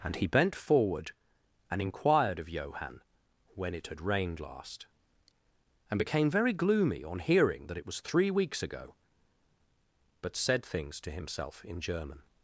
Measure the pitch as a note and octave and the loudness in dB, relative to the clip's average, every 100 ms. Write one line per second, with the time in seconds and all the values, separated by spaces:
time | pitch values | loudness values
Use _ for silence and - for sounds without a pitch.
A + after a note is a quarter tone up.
0 | - - F2+ C3 F#3 - - D3 G#2 D#2 | -4 -2 4 4 4 0 4 4 4 -2
1 | D#2+ - _ _ _ _ _ F#2+ G2 - | -8 -14 _ _ _ _ _ -2 -2 0
2 | D3 D3+ A#2 F2 E2 E2 C#2+ - C#2+ B1 | 4 4 4 0 -6 -6 -6 -8 -10 -12
3 | _ _ _ _ _ - F2+ E2+ - D#2 | _ _ _ _ _ -8 -6 -6 -8 -6
4 | F2 G2+ F2+ E2 C#2 C2+ - - - _ | 0 0 0 -4 -10 -12 -14 -16 -18 _
5 | _ _ _ _ _ _ _ _ _ G2+ | _ _ _ _ _ _ _ _ _ -2
6 | - D#3 D3+ F#3 B3 F#3 F#3 G#3+ E3+ F2+ | 2 2 4 4 2 2 2 4 4 0
7 | D#2+ F2+ - F3+ D#3 C2 D2 E2+ - - | -6 -6 4 6 6 2 -6 -8 -6 -10
8 | - D#3+ G3 G3 F#3 - - B1+ B1+ _ | 0 2 4 2 0 -2 -4 -6 -12 _
9 | _ _ _ _ _ _ _ _ _ _ | _ _ _ _ _ _ _ _ _ _
10 | _ _ - - - B2+ - F2+ D2 - | _ _ -6 0 2 2 0 -4 -4 -8
11 | - D#2+ D#2 - C#2 - - F2 - E2+ | -8 -6 -6 -6 -6 -8 -10 -6 -4 -4
12 | D2 D2 - _ | -4 -12 -20 _